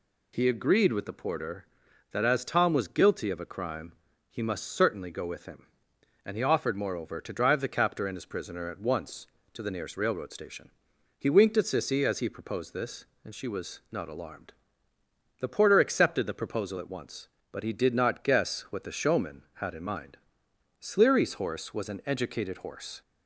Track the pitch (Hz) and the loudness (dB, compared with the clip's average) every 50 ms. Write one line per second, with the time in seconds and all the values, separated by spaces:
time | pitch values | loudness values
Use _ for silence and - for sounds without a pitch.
0 | _ _ _ _ _ _ - - 123 127 120 107 - 135 185 220 220 165 113 104 | _ _ _ _ _ _ -2 2 2 2 2 2 2 4 4 6 6 4 4 0
1 | 98 - 87 - - 104 85 78 78 80 87 98 - _ _ _ _ _ _ _ | -2 -4 -12 -6 -4 -4 -4 -4 -4 -6 -8 -10 -12 _ _ _ _ _ _ _
2 | _ _ - 104 107 120 127 123 - - - 175 175 175 160 135 101 - _ 156 | _ _ -2 0 2 2 2 2 -2 0 2 4 4 4 4 0 0 0 _ 6
3 | 180 208 196 - 123 101 90 80 85 _ - - 90 82 78 78 80 85 78 _ | 6 6 4 4 -2 -4 -2 -4 -6 _ -6 -6 -6 -6 -6 -8 -10 -12 -18 _
4 | _ _ _ _ _ _ _ 123 113 113 104 - - - - - 185 170 - 101 | _ _ _ _ _ _ _ -4 -2 -2 -4 -4 -6 -10 2 2 2 2 2 -2
5 | 90 90 80 101 90 87 85 - - - 76 - - _ _ _ _ _ _ _ | -10 -8 -8 -6 -6 -6 -6 -8 -10 -16 -16 -16 -20 _ _ _ _ _ _ _
6 | _ _ _ _ _ 107 98 107 127 139 160 156 - 127 98 101 104 98 90 85 | _ _ _ _ _ -8 -6 -2 2 2 2 2 2 -2 -2 -2 -4 -4 -4 -6
7 | 80 - 82 82 - - 98 117 123 131 151 139 135 127 - - 113 104 - - | -6 -6 -8 -8 -8 -8 -2 2 2 2 4 2 0 -4 0 0 0 0 0 -4
8 | 101 98 95 90 - _ - 92 - 85 87 87 87 87 85 87 104 120 131 104 | -4 -4 -4 -8 -10 _ -8 -8 -8 -6 -8 -6 -6 -8 -8 -4 -2 0 0 0
9 | - - - - - _ _ _ _ _ _ - 107 101 92 90 80 73 - 92 | -2 -8 -14 -16 -16 _ _ _ _ _ _ -8 -6 -6 -4 -4 -6 -8 -4 -2
10 | 104 113 104 87 73 71 - - 78 71 - - - - _ _ _ _ _ _ | -2 -2 -2 -4 -6 -10 -12 -14 -14 -14 -14 -16 -18 -20 _ _ _ _ _ _
11 | _ _ _ _ - 139 147 190 220 220 220 226 196 - - 120 - - 135 139 | _ _ _ _ -2 6 8 8 8 8 6 0 0 2 0 0 0 0 0 2
12 | 139 120 107 - 123 104 - - - - 107 90 82 - - 90 110 - - - | 2 0 0 0 -2 -4 -4 -8 -8 -6 -6 -6 -6 -8 -8 -8 -8 -8 -10 -16
13 | - _ _ _ _ 110 107 - - 123 101 95 87 - - - _ _ - 104 | -20 _ _ _ _ -16 -12 -8 -6 -4 -4 -4 -6 -8 -14 -16 _ _ -8 -6
14 | 85 78 78 82 85 78 76 76 85 - _ _ _ _ _ _ _ _ _ _ | -6 -6 -8 -10 -10 -12 -12 -16 -20 -20 _ _ _ _ _ _ _ _ _ _
15 | _ _ _ _ _ _ _ _ - 123 - - 208 208 202 185 143 - - - | _ _ _ _ _ _ _ _ -6 -4 4 4 6 8 8 8 6 4 4 4
16 | 180 - - - 110 95 101 - 113 - - 113 104 87 95 90 85 85 92 87 | 4 4 4 0 -2 -2 -2 -4 -6 -2 -2 -2 -2 -2 -4 -8 -6 -8 -10 -10
17 | 71 - - - - _ _ _ _ _ - 98 101 113 107 113 123 131 120 123 | -10 -12 -16 -18 -20 _ _ _ _ _ -8 -6 -4 -4 0 2 2 2 4 4
18 | 127 117 - - _ - 135 113 92 - - - - - - 95 - - - - | 2 2 2 0 _ 2 4 4 2 0 -6 -10 -8 -8 -8 -6 -6 -6 -8 -2
19 | - 143 170 147 95 76 71 71 - _ _ - 101 92 82 80 85 104 101 82 | 0 2 2 2 0 -2 -8 -14 -20 _ _ -6 -6 -6 -6 -6 -6 -6 -6 -6
20 | 69 69 - _ _ _ _ _ _ _ _ _ _ _ _ _ - - - 185 | -8 -14 -20 _ _ _ _ _ _ _ _ _ _ _ _ _ -16 -6 4 6
21 | 220 262 269 240 - - - - 101 85 80 80 - - - 107 98 - 101 104 | 6 6 8 4 2 2 -2 -4 -4 -4 -4 -6 -8 -6 -6 -6 -4 -4 -6 -6
22 | - 139 139 127 123 - - 120 104 92 90 - - 82 69 - - - - - | -2 -4 0 0 -2 -2 -2 -4 -4 -4 -4 -8 -8 -12 -12 -12 -14 -14 -14 -16
23 | _ _ _ _ _ | _ _ _ _ _